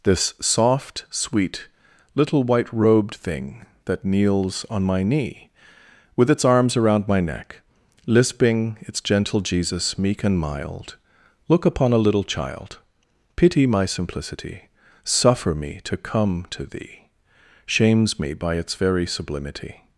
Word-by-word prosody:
This - - +2
soft, 125 +4 +1
sweet 95 -5 -2 0.5
little 145 0 +2
white 120 -1 +1
robed 110 -2 +3
thing 65 +1 -9 0.2
that - - -4
kneels 95 -1 0
on 105 -3 -4
my 95 0 0
knee, 130 +5 -3 0.6
with 125 - +4
its 150 0 +3
arms 125 -1 +4
around 105 -3 +2
my 100 -2 +2
neck, 80 -7 -8 0.5
lisping 115 -2 +2
its 110 - -6
Gentle 100 +1 0
Jesus, 90 0 -2
meek 100 +2 -2
and 100 -4 +1
mild, 75 -2 -8 0.5
Look 165 +3 +3
upon 135 -7 +2
a 120 - +5
little 105 -2 +3
child! - - -7 0.6
Pity 160 -6 +5
my 100 -5 +2
simplicity! 90 -2 -8 0.3
Suffer 120 -8 +3
me 75 -1 -9
to - - -5
come 95 -5 -2
to 70 - -9
Thee! - - -16 0.6
shames 110 -1 +3
me - - -4
by 85 -1 -4
its 85 - -4
very 95 -2 0
sublimity. 70 -3 -8
105 Hz, 135 wpm, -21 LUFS, 95-120 Hz, 0.6 s, a